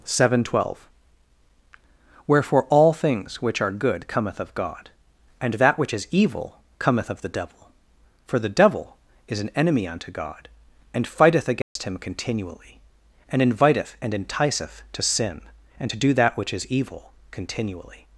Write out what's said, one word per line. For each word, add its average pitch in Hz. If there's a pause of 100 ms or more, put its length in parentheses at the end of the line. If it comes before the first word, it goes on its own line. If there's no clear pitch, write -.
Seven 123
twelve - (1400)
Wherefore, 143
all 151
things 120
which 117
are 101
good 104
cometh 104
of 90
God; 85 (500)
and 120
that 127
which 147
is 104
evil 165 (220)
cometh 117
of 98
the 95
devil; - (560)
for 131
the 107
devil 143 (300)
is 104
an 104
enemy 139
unto 85
God, 76 (420)
and 120
fighteth 156
against -
him 92
continually, - (480)
and 131
inviteth 123
and 110
enticeth 101 (100)
to -
sin, 101 (380)
and 131
to 110
do 135
that 120
which -
is 92
evil 127 (180)
continually. 95 (100)